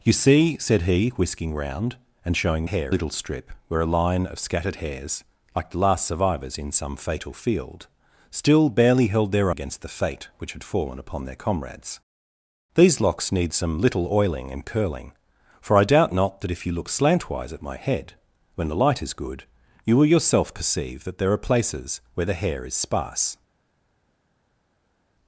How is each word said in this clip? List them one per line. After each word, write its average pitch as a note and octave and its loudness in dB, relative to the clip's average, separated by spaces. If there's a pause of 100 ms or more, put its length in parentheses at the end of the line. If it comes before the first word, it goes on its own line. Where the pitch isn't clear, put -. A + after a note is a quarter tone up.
"You A2+ 4
see," D3 6
said G#2 2
he, F#2 2
whisking E2 -4
round, D2+ -6 (280)
and F2 0
showing D#2+ -2
hair E2 -2
little F2 -2
strip - -10 (180)
where E2 0
a E2 0
line F2+ 2
of E2 -12
scattered F2 -4
hairs, C#2+ -8 (320)
like - -6
the E2+ -6
last F#2+ 2
survivors D#2+ -2
in C#2+ -8
some C#2+ -6
fatal D2+ -8
field, D#2+ -6 (440)
still D3+ 4
barely A#2+ 4
held G#2+ 0
their G2 2
against C#2+ -6
the D#2+ -12
fate - -4 (100)
which - -10
had C#2+ -14
fallen C#2+ -4
upon C2+ -10
their C2 -10
comrades; - -6 (760)
"these F3 6
locks F#2+ 0
need F2 0
some D#2+ -2
little G2 2
oiling E2 0
and C2+ -8
curling, E2+ -4 (480)
for G#2 4
I G2+ 8
doubt C#3 4
not F#2 0
that F2 -4
if - -6
you F2 -2
look E2+ -4
slantwise D#2+ 0
at - -12
my C#2 -10
head, F#2 -6 (400)
when E2 -2
the D2+ -4
light C3 2
is - -8
good, C2+ -10 (420)
you A2+ 4
will D3 6
yourself D3 2
perceive C2+ -6
that - -10
there F#2+ 2
are G#2 0
places A2 -2 (140)
where F2 0
the F#2+ -2
hair D#2+ -4
is B1+ -10
sparse." - -4 (1900)